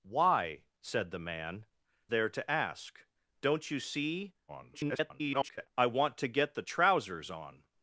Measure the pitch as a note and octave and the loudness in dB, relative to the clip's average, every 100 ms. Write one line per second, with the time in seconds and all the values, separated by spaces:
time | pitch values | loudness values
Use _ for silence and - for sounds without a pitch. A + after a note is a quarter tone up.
0 | F#2+ B2 F3+ D3 F2 D2 _ _ - A#2+ | -4 4 6 6 2 -6 _ _ -2 -2
1 | F2+ F2 E2+ E2 D#2+ F#2+ A2 _ _ _ | 0 -4 -6 -6 -6 -8 -12 _ _ _
2 | _ A2+ A2 - - D#3 G2+ C#2+ - - | _ 0 0 -2 -2 -2 -2 -6 -14 -18
3 | _ _ _ _ C#3 D#3 - C#3 - D3 | _ _ _ _ 0 0 -2 -6 -4 -4
4 | D3 F3 G3+ _ - C3+ B2 - D3 C3+ | -4 -4 -8 _ -16 -16 -16 -6 -2 -2
5 | D#3 - D3 C#3 - - - - B2 A#2+ | -4 -4 -2 0 -2 -6 -6 0 2 4
6 | D3 - C3 B2+ D3 - - - F3+ F3+ | 0 0 0 2 2 0 -4 4 6 4
7 | G2 E2+ D#2 D#2+ D2 C#2 _ _ | 0 -8 -8 -10 -10 -16 _ _